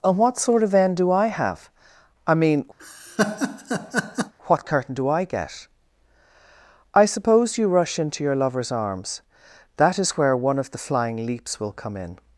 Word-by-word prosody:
"And 190 -1 +3
what 240 +3 +3
sort 235 -3 +3
of 210 -2 +1
end 190 -2 +4
do 180 0 +3
I 195 +4 +4
have? 225 - -4 0.6
I 160 - +5
mean, 155 -4 +2 1.8
what - - +2
curtain 135 -3 -2
do 135 0 -3
I 160 +6 +1
get?" 175 - -8 1.3
"I 205 +1 +9
suppose 225 +2 +3
you 215 -2 +2
rush 180 -1 +2
into 150 -2 -3
your 140 -1 +1
lover's 130 -2 -2
arms. 100 -5 -5 0.6
That 175 +6 +4
is 190 -3 +1
where 140 -4 +3
one 135 +2 0
of 135 - -4
the - - -12
flying 115 -1 -3
leaps 120 -2 -6
will 105 -1 -6
come 105 +1 -11
in." 90 -2 -11
150 Hz, 165 wpm, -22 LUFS, 125-190 Hz, 1.8 s, I